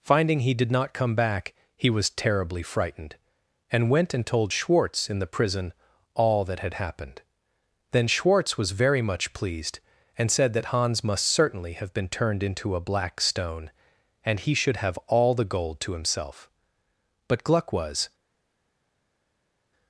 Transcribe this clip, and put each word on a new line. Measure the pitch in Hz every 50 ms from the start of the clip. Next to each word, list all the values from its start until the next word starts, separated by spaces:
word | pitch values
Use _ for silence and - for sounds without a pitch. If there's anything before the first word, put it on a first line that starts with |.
Finding | _ - 143 156 160 156 160 147
he | 120 131 127
did | 113 127 113
not | 127 127 135 - _
come | - 131 120 113
back, | 113 117 113 104 92 - - _ _ _ _ _
he | _ - 127
was | 113 107 98 -
terribly | _ - - 117 104 98 92 85 90 87 80
frightened, | - - 110 92 85 - - 80 76 - _ _ _ _ _ _ _ _ _ _ _
and | - 117 117 117
went | 135 156 180 175 -
and | 127 110
told | - - 117 110 95
Schwartz | - - - - 175 170 120 85 - - - -
in | 104 98
the | 95
prison | - - - 120 98 90 98 92 90 - _ _ _ _ _ _ _ _
all | - 113 113 107 104 98
that | 92 92 87
had | 98 90 -
happened. | - 101 80 - - 78 67 65 - _ _ _ _ _ _ _ _ _ _ _ _ _ _
Then | - 123 120
Schwartz | 113 - - - 175 196 196 165 - -
was | - 107 90
very | 98 95 123 135 143 131
much | 113 104 92 87 - - _
pleased, | - 110 95 85 80 80 - - - _ _ _ _ _ _ _
and | - 117 110
said | - - 139 123 110
that | 117 110
Hans | - - 123 123 120 113 113 -
must | 107 101 - -
certainly | - - - 156 147 - 95 87 85 85
have | - 107 95 _
been | 107 95 90
turned | - - 123 110 104 95 98
into | 98 95 - - 107 92
a | 87
black | 87 95 98 101 92 85 _ -
stone, | - - - - 90 85 82 82 80 - _ _ _ _ _ _ _ _ _ _ _
and | 110 110 101
he | - 151 147
should | - - 139 123
have | - 104 95 87 - _
all | - 113 117 120 123 127
the | 120 113
gold | 92 - 92 85 80 80 -
to | - - 92
himself. | 82 80 - - - 78 69 - - - _ _ _ _ _ _ _ _ _ _ _ _ _ _ _ _
But | _ 123 113 _
Gluck | - 160 165 - - -
was | 90 80 76 73 - - - _ _ _ _ _ _ _ _ _ _ _ _ _ _ _ _ _ _ _ _ _ _ _ _ _ _ _ _ _ _ _ _ _ _ _